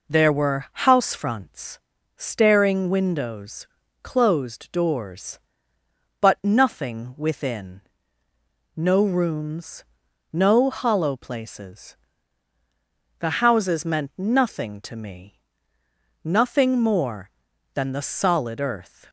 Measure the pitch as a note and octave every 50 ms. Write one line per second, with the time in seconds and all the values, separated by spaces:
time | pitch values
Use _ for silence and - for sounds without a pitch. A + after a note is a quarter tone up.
0 | _ _ D3 D#3+ D#3 D#3 D3 C#3+ D3 C#3+ C#3 C#3 C3+ - _ - - C4+ B3+ B3+
1 | - - - - - C3+ A#2 G#2+ F2 - _ - - - - _ _ _ _ _
2 | _ _ _ _ - - - - A3 G#3+ G#3+ G3+ G3+ G3 F#3+ F#3+ F#3 F3 F#3+ F#3+
3 | F#3+ F#3 F3 D3+ B2+ A#2 A2+ G#2 G2+ G#2+ - - - _ _ _ _ _ _ _
4 | - - - B3+ A#3+ G#3+ F3 D3 C3 A#2+ - - - - - F3 F3 E3+ D3+ B2
5 | G#2+ F#2+ F2+ - - - - _ _ _ _ _ _ _ _ _ _ _ _ _
6 | _ _ _ _ - G3 - _ - G3+ G#3 A#3+ C4+ B3 - - D3 B2 A2+ A2+
7 | A#2 B2+ C3 D3 D3+ D#3 D3+ - - C3 A#2+ G#2+ F#2+ F#2 F2+ G2 _ _ _ _
8 | _ _ _ _ _ _ _ _ _ _ _ _ _ _ _ D#3+ D#3+ F3+ F#3 G3
9 | G#3+ G3+ F3 F3+ F3 E3+ D#3 D3+ D3+ D3+ D#3 E3 - - - - - _ _ _
10 | _ _ _ _ _ _ - E3 F#3+ G3 G#3+ A#3+ C4 C4+ - - - A#3+ G#3+ F#3+
11 | E3 D3 C3+ - - - B2+ A#2 A2+ A2 - - G2+ F#2 F2+ - - - - _
12 | _ _ _ _ _ _ _ _ _ _ _ _ _ _ _ _ _ _ _ _
13 | _ _ _ _ - D#3+ D3+ - A#3 A#3+ A#3 A3+ F#3+ F#3 E3+ D#3 - E3 E3 D#3
14 | C#3+ C#3 _ - F#3 G#3+ A#3+ C4+ B3+ - - - B2 G#2+ G#2 G2+ - - B2 A2+
15 | A2 G#2 F2+ F2+ F2+ G2+ _ _ _ _ _ _ _ _ _ _ _ _ _ _
16 | _ _ _ _ _ D#3+ F3 G#3 B3 - - D4 C4 B3+ B3+ B3 A#3 A3 G#3+ F#3
17 | C#3+ B2 A2 G2+ G2+ _ _ _ _ _ _ _ _ _ _ C#3+ C3+ C3+ C3 C#3
18 | C3+ - - - - F#3 F3 D#3 B2 A#2 A2+ A#2+ C#3+ C3+ A2 F2 F2 - _ _
19 | - -